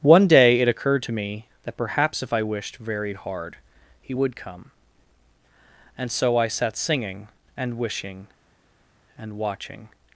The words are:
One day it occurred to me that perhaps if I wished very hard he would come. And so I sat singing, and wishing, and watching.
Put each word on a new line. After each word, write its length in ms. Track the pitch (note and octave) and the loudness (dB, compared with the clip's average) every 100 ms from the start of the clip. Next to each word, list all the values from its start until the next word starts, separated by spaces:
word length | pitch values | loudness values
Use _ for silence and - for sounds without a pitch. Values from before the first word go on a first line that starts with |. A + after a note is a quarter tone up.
One 240 | C#3+ F3 G3 | 10 8 10
day 320 | D3+ B2 B2 | 8 8 6
it 80 | A#2+ | 2
occurred 360 | A#2 C#3 C#3 | 2 0 -2
to 80 | - | -2
me 340 | A2+ G2+ G#2+ - _ | -6 -6 -8 -12 _
that 100 | - | -12
perhaps 480 | - A2+ - D3+ - | -8 -4 0 -2 -2
if 80 | - | -4
I 100 | A2+ | -2
wished 360 | A2 G#2+ - - | -2 -6 -8 -12
very 360 | A2 G#2+ G#2 | -8 -6 -6
hard 440 | F#2+ G2+ F#2 E2 - _ _ _ _ | -8 -10 -10 -10 -16 _ _ _ _
he 120 | - | -8
would 260 | C3 C3+ | -2 -2
come. 320 | - G2 F2+ C3 _ _ _ _ _ _ _ _ _ _ - - - | -4 -16 -16 -20 _ _ _ _ _ _ _ _ _ _ -20 -20 -10
And 140 | B2+ | -8
so 260 | - B2 A#2+ | 0 2 2
I 120 | A2+ | 0
sat 280 | - A2+ - | -2 -4 -4
singing, 520 | - D3 G#2 F#2+ G#2 _ _ - | -4 -4 -4 -10 -16 _ _ -8
and 220 | B2 A#2 | -6 -4
wishing, 480 | A2+ - G2 F#2+ F#2+ _ _ _ _ _ _ _ _ - | -6 -6 -10 -14 -18 _ _ _ _ _ _ _ _ -14
and 200 | A2 G#2 | -12 -6
watching. 500 | G#2+ G2 - A2 A2 _ _ | -4 -6 -12 -16 -18 _ _